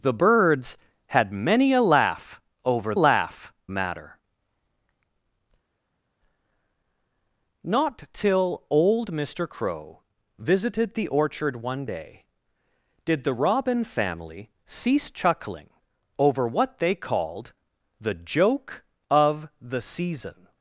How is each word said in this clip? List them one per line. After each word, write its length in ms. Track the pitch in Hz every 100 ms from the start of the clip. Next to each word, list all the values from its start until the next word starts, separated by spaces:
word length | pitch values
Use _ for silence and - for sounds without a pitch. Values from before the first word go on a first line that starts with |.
The 120 | 135
birds 640 | 113 190 233 180 143 123 - _ _ _
had 240 | 131 101
many 420 | 98 127 233 269
a 80 | 254
laugh 600 | 220 143 104 82 - - _ _
over 300 | 131 120 104
laugh 600 | 107 151 113 87 - - _ -
matter. 500 | 98 92 80 76 - _ _ _ _ _ _ _ _ _ _ _ _ _ _ _ _ _ _ _ _ _ _ _ _ _ _ _ _ _ _ _ _ _ _
Not 420 | 165 233 311 - -
till 520 | - 208 190 180 165 _
old 400 | 151 180 226 214
Mister 360 | 156 143 - 170
Crow 540 | - 104 80 78 80 _ _ _ _
visited 580 | 117 190 226 220 226 226
the 120 | 202
orchard 500 | 139 151 - 151 120
one 280 | 117 131
day 400 | 127 85 76 - _ _ _ _ _ _ _ _
did 200 | - 160
the 100 | 131
Robin 500 | 120 151 240 262 240
family 680 | 226 - 98 85 80 82 107 _
cease 460 | - - 240 277 -
chuckling 600 | - 180 160 - 80 78 _ _ _ _ -
over 300 | 143 131 120
what 300 | 139 254 _
they 180 | 170 190
called 560 | - 107 80 90 120 _ _ _ _ _
"the 160 | 110 85
joke 680 | 85 143 196 269 - - _ _ _
of 400 | 147 147 151 156 _
the 220 | 123 127
season." 680 | - - 175 147 95 - 90 _